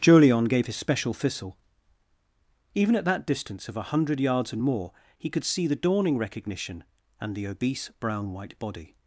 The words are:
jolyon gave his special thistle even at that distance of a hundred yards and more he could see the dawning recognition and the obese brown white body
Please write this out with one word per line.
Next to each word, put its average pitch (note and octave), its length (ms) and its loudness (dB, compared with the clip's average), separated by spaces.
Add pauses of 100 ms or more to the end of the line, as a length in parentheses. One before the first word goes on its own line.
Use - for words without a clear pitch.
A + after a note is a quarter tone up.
jolyon C#3 440 8
gave A#2+ 200 0
his A2+ 100 -8
special - 380 -2
thistle - 440 -4 (1160)
even G3+ 220 2
at F#3+ 100 -2
that F3+ 220 -2
distance - 420 -6
of G#2 80 -8
a G#2+ 60 -6
hundred D3+ 360 0
yards B2+ 320 0
and A2+ 120 -4
more A#2 300 -2 (260)
he - 120 -8
could - 140 -2
see F3 220 -2
the C#3+ 100 0
dawning F3+ 420 2
recognition G2 680 -6 (360)
and G#2+ 140 -6
the G2+ 140 -4
obese B2 420 -4 (100)
brown G#2 320 -4
white G2 280 -12
body F#2 360 -10 (120)